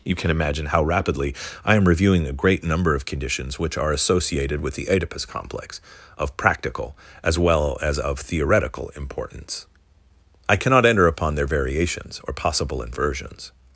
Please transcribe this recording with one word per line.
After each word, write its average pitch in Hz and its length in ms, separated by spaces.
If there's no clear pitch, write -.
You 92 120
can 82 160
imagine 78 360
how 80 160
rapidly 76 520
I 104 120
am 101 120
reviewing 87 380
a 69 80
great 92 300
number 82 320
of 67 100
conditions 65 540
which 82 180
are 78 140
associated 73 720
with 71 140
the - 140
Oedipus - 360
complex, - 540
of 71 200
practical - 580
as 85 140
well 80 440
as 73 180
of 69 200
theoretical 76 760
importance. - 720
I 104 80
cannot 127 300
enter 104 220
upon 78 280
their 71 120
variations 71 800
or - 60
possible 69 480
inversions. 69 680